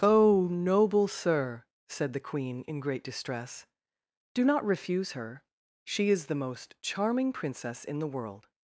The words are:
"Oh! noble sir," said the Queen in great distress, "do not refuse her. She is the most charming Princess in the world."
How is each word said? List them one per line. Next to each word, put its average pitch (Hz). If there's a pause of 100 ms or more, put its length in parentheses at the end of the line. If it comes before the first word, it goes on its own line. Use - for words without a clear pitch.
"Oh! 208
noble 196
sir," 135 (220)
said 139
the 139
Queen 127
in 151
great 135
distress, - (680)
"do 247
not 285
refuse 190
her. 120 (420)
She 202
is 185
the 151
most 131
charming 240
Princess 127
in 147
the 156
world." 113 (180)